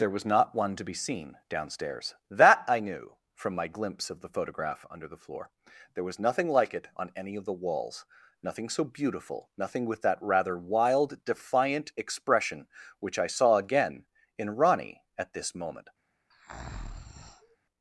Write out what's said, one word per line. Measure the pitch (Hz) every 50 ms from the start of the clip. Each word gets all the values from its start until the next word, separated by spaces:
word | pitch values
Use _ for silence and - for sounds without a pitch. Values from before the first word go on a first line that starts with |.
There | 110 101 98
was | 101 -
not | 107 104 110 - - -
one | 113 104 98 98
to | - 104
be | 92 87
seen | - - - 131 92 76 67 - - _
downstairs. | _ 85 78 78 69 - - 80 73 67 60 - - - _ _
That | _ 101 104 151 190 220 - -
I | - 123 117
knew | 107 98 87 67 55 52 - _ _ _ _
from | - - 107 92
my | 87 85
glimpse | 82 82 104 110 98 85 - - -
of | 85 82
the | - 90
photograph | - 98 85 78 - - 78 78 73 - - -
under | - 85 78
the | 76 80 -
floor; | - - 76 - - - _ _ _ - - - - _ _
there | - 90
was | 92 90
nothing | - 101 120 131 - 175 165
like | 143 127 113 - -
it | 85 - - _
on | - 92 90 _
any | 98 95 98 101
of | 104 95
the | 104 95
walls, | 87 90 87 82 69 57 57 - - - _ - - - _ _ _
nothing | - 87 - - 110
so | 117 - - 160
beautiful, | 123 - - 143 127 90 80 - - 65 57 - _ _ -
nothing | 98 - - 131 123
with | 113 110 -
that | - 104 90 -
rather | - 104 95 95 92 92 90
wild, | 87 87 87 104 113 120 123 131 139 147 131 131 - _
defiant | 120 113 - - - - 127 131 139 139 151 147 - _
expression | - 104 - - - _ - 127 110 - - 85 73 69 _ _ - - - - _
which | - 95 - -
I | 90
saw | 85 - - 131 117 110
again | 101 98 98 127 143 120 82 69 64 - _ _ _ _ _ _ -
in | 104 104
Ronnie | 107 117 151 180 160 90 62 50 - _ _ _ _ -
at | 92 _ -
this | 90 - - -
moment. | 92 85 80 67 57 - - _ _ _ _ _ _ _ _ _ _ - - - - - - - - - - - - - - - - - - - _ - _ _ _ _ _ _ _